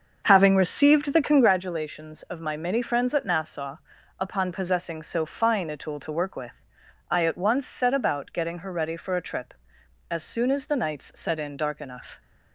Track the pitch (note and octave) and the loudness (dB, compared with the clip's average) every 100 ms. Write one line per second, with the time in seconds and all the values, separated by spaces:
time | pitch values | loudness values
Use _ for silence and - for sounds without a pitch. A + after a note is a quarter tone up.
0 | _ _ - G3 G3 F#3+ F3+ - C#4+ D4 | _ _ 6 8 8 6 6 6 6 6
1 | C#4+ D4+ - D4 A3+ F#3 F#3 E3 D#3 - | 4 0 4 6 6 4 -2 -4 -6 -10
2 | D#3 D#3 - E3 D#3+ D3+ E3+ A3 A#3+ A#3+ | -12 -12 -10 -8 -6 -4 -2 -2 0 -2
3 | B3 C#4+ G#3 E3 D#3+ - C#3 D#3 _ - | 0 -2 0 -2 -2 -6 -8 -10 _ -20
4 | _ _ F#3 G3 F#3 F3 F3 F3+ F3 D#3+ | _ _ -6 -2 -4 -4 0 0 -2 -6
5 | - E3+ D#3 - A3+ A3 D#3+ D3+ D#3+ D3 | -4 -2 -4 0 0 0 -4 -6 -8 -8
6 | - D#3 F#3+ C#3+ B2 - _ _ _ _ | -6 -4 -4 -6 -12 -16 _ _ _ _
7 | _ F3+ E3 - G3 C4 C4 - B3 C4+ | _ 0 0 0 0 0 -2 0 0 2
8 | G#3 C#3+ - - E3 E3+ F#3 F3 D#3+ E3 | 0 -2 -4 -6 -4 -6 -8 -4 -4 -6
9 | - F3+ - C#3 - - _ _ _ _ | -4 -4 -4 -8 -8 -20 _ _ _ _
10 | _ E3+ - A#3 B3 C#4 - C#4+ D#3 D3+ | _ -2 -2 0 0 -2 -2 -2 -2 -4
11 | - - - D#3+ D3 C#3+ D3+ D3 C3+ B2 | -6 -2 -2 -2 -6 -4 -4 -4 -10 -12
12 | - - _ _ _ | -14 -18 _ _ _